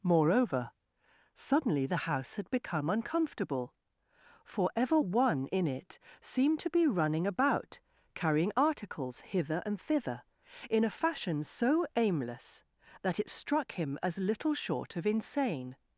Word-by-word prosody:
Moreover, 165 - +4 0.6
suddenly 255 - +1
the - - -1
house 130 -1 -2
had 205 - -6
become 170 - -2
uncomfortable, 210 - -1 0.7
for 185 -2 -1
ever 255 +7 +4
one 190 - +3
in 185 0 0
it 135 +6 -6 0.2
seemed 295 +4 +2
to 345 - -2
be 340 -1 +4
running 165 - +1
about 260 +9 +1 0.3
carrying 160 +3 +2
articles 205 - 0
hither 170 -3 -2
and 210 -1 -3
thither 300 -4 -2 0.5
in 225 0 +4
a - - +1
fashion 205 - -1
so 285 - +2
aimless 155 - -1 0.4
that 185 0 -1
it 210 - -1
struck 295 0 0
him 145 -5 -4
as 180 -1 -2
little 215 +11 0
short 290 - -3
of 170 - -5
insane. 210 - -1
200 Hz, 135 wpm, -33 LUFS, 155-260 Hz, 0.7 s, Moreover